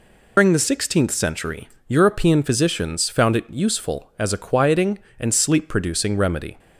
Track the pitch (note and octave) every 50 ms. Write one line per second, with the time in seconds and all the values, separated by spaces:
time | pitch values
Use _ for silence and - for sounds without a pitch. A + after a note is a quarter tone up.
0 | _ _ _ _ _ _ _ G3+ G3 F#3+ E3+ D3+ - - C#4 - - - - E3+
1 | B2+ G2 - - - E2 D#2+ - - D#2+ D#2 - - _ - _ _ - A#2+ D3
2 | F#3 G3+ G3+ - - E3+ D#3+ D3+ C#3+ - A#2+ A#2 D#3 E3+ - - F2 D#2 E2 E2
3 | - - - - A#2+ A2+ A2 A#2 - - - C3 F#3 A3 - - - - D#2 C#2+
4 | - _ _ - A2 G2 G2+ - - - - B2+ C3+ D3 D#3+ E3+ F#3 G3 G#3 -
5 | - _ _ - B2 A#2 A2 - - - D#3+ D#3 D#3 _ - G#2+ F2 F2 E2 -
6 | - G2+ G#2 G2+ G2 F#2 E2+ D2+ D2+ D2+ - - _ _ _